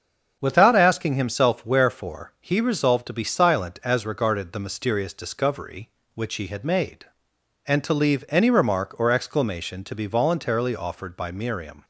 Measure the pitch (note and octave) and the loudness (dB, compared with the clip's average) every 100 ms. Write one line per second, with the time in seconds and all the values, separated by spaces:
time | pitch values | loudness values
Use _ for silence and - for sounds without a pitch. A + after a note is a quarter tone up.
0 | _ _ _ _ C3+ E3+ G#3+ A3+ F3+ E3 | _ _ _ _ 2 6 6 8 6 4
1 | D#3+ C3+ B2 - B2+ A2 A2 C3 B2+ - | -2 0 -2 2 2 2 0 2 2 0
2 | F2+ D2+ - _ - F#3+ A#3+ F#3+ C3+ B2 | -10 -10 -16 _ -4 -2 0 0 2 2
3 | - A2+ A2 - F3 C#3 F2 - B2 B2 | 0 -8 -6 2 2 2 -2 -8 -2 -2
4 | G#2+ G2+ A2+ G#2 F2+ G#2+ G2 - B2+ G#2 | -2 -2 0 0 -4 -8 -8 -6 -2 -2
5 | F#2+ - F2 - C#3 C#3 - E2+ G#2 _ | -4 -10 -14 -2 -2 -2 -12 -14 -18 _
6 | _ - A2+ - F#2+ G2+ C3 F#3 C3 - | _ -8 -6 -6 -8 -6 -4 -2 -4 -10
7 | - _ _ _ _ _ - C#3+ - D3+ | -20 _ _ _ _ _ -2 -2 0 0
8 | D3 C#3 - D#3 A#3 A#3 A#2+ F#2+ G2 - | 2 0 0 2 4 4 2 0 -2 -2
9 | A#2 B2 - D3+ A#2 F2 - F#2 F#2+ G#2+ | 0 0 0 -2 -2 -4 -8 -10 -10 -6
10 | G#2 A#2 C#3+ E3 - A#2 B2 A#2 F2 - | -2 0 0 0 0 -2 -2 -4 -6 -8
11 | F#2 - F2 F#2 A#2+ G2+ D2+ D2 | -12 -8 -8 -6 -6 -6 -8 -16